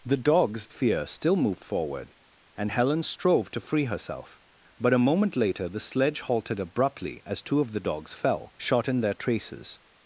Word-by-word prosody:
The 135 +2 +1
dogs, 125 -6 +3
fear, - - 0
still - - +2
moved - - 0
forward, - - -5 0.4
and 105 +1 -3
Helen 125 +9 +2
strove 180 +2 +3
to - - -4
free 150 -2 0
herself, 105 -5 -5 0.4
but 125 - +3
a 125 - +6
moment 165 +11 +3
later 115 -8 0
the 95 +5 -7
sledge 135 +6 +1
halted 115 -3 -2
abruptly 120 +10 -2
as - - -2
two 140 +1 +1
of 130 -7 -1
the 105 - -3
dogs 80 -3 -5
fell, - - -2
shot 125 +1 +1
in 125 -1 +1
their 105 -3 +1
traces. 115 -2 -2
125 Hz, 180 wpm, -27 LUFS, 105-140 Hz, 0.4 s, a